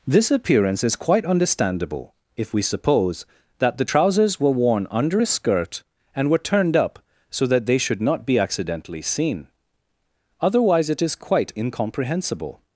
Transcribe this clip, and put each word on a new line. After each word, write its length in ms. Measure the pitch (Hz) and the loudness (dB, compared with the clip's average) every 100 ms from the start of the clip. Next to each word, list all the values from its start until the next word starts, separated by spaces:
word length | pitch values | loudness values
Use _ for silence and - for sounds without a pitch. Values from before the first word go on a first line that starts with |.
| - | 4
This 240 | 160 226 | 2 4
appearance 520 | 277 - 123 98 98 | -2 2 2 2 0
is 120 | 120 | -2
quite 300 | - - 208 | -2 0 0
understandable 880 | 165 180 175 - 98 90 82 73 62 _ _ | 2 0 0 0 -2 -2 -6 -8 -10 _ _
if 180 | - 110 | -10 -4
we 80 | 107 | -2
suppose 640 | - 101 - 135 92 85 - _ _ _ | -2 -2 0 2 0 -4 -14 _ _ _
that 180 | 123 120 | -2 0
the 80 | |
trousers 560 | 123 147 185 190 214 185 | 0 2 4 4 2 2
were 120 | 143 | 0
worn 360 | 131 120 107 95 | 2 2 2 0
under 300 | 110 151 196 | -2 0 0
a 60 | |
skirt 580 | 240 - - 95 85 - _ _ _ | -2 -2 0 0 0 -10 _ _ _
and 140 | 139 143 | -2 0
were 80 | 160 | 0
turned 400 | - 202 175 156 | 2 0 2 2
up 220 | - - _ _ _ | 0 -4 _ _ _
so 160 | - 131 | -4 0
that 180 | 127 | 2
they 120 | 107 127 | 2 0
should 240 | - 98 | 0 -2
not 240 | 117 160 | -2 -2
be 120 | 113 120 | 0 0
accidentally 640 | 95 - 85 85 - 82 | 0 -2 -6 -6 -8 -10
seen. 460 | - - 156 90 67 _ _ _ _ _ _ _ _ _ | -6 -4 -4 -4 -10 _ _ _ _ _ _ _ _ _
Otherwise 500 | 185 233 226 165 156 | 0 2 4 2 2
it 120 | 151 | -2
is 140 | 165 | -2
quite 360 | - - 180 101 - | -4 -2 0 0 -4
incomprehensible." 1040 | 123 - 107 - 127 175 - 85 78 - _ | -6 -4 -4 -4 -4 -4 -6 -8 -8 -12 _